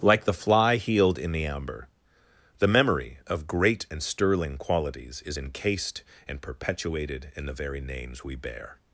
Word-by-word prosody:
Like 105 +1 +7
the 105 - +3
fly 110 +5 +5
healed 100 -6 +3
in 85 - -4
the 80 -1 -1
amber, 70 -2 -8 0.7
the - - +4
memory - - +4
of 85 -3 -4
great 90 +7 +2
and 80 0 -8
sterling 85 -5 +1
qualities 70 -5 -3
is 75 - -7
encased 75 +5 -3 0.2
and 70 +1 -10
perpetuated 75 -3 -5
in 75 - -8
the 70 - -6
very 70 +1 -7
names 65 -1 -10
we 65 -1 -9
bear. 60 - -11
75 Hz, 160 wpm, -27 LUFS, 70-95 Hz, 0.7 s, Like